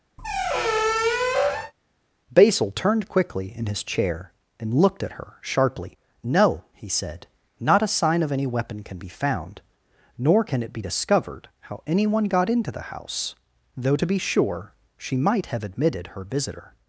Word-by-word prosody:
Basil 200 Hz, -, +7 dB
turned 210 Hz, -, 0 dB
quickly 105 Hz, -, -1 dB
in 115 Hz, -1 st, -5 dB
his 105 Hz, -1 st, -3 dB
chair, 90 Hz, -1 st, -3 dB, 0.3 s
and 110 Hz, 0 st, -5 dB
looked 195 Hz, +7 st, +4 dB
at -, -, -6 dB
her -, -, -14 dB
sharply. -, -, -1 dB, 0.3 s
"No!" -, -, +3 dB
he -, -, -15 dB
said, -, -, -3 dB, 0.3 s
"not 200 Hz, +2 st, +4 dB
a -, -, +2 dB
sign 170 Hz, -5 st, +2 dB
of 150 Hz, -, -3 dB
any 135 Hz, 0 st, -1 dB
weapon 115 Hz, -4 st, -5 dB
can 95 Hz, -, -12 dB
be 95 Hz, -, -12 dB
found, 85 Hz, -, -4 dB, 0.6 s
nor 170 Hz, -, +4 dB
can 130 Hz, -, -3 dB
it 115 Hz, -, -11 dB
be 115 Hz, -, -7 dB
discovered 95 Hz, -5 st, -1 dB
how -, -, -12 dB
anyone 210 Hz, +6 st, +2 dB
got 185 Hz, -1 st, +2 dB
into 235 Hz, -1 st, 0 dB
the -, -, -10 dB
house. -, -, -6 dB, 0.4 s
Though 135 Hz, +3 st, +1 dB
to 165 Hz, +5 st, +1 dB
be 195 Hz, +2 st, +1 dB
sure, -, -, -1 dB, 0.2 s
she 130 Hz, -, -4 dB
might 190 Hz, -, +1 dB
have 120 Hz, -3 st, -5 dB
admitted 100 Hz, -, -2 dB
her 95 Hz, -3 st, -11 dB
visitor." 135 Hz, +8 st, -5 dB
140 Hz, 155 wpm, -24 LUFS, -, 0.6 s, Basil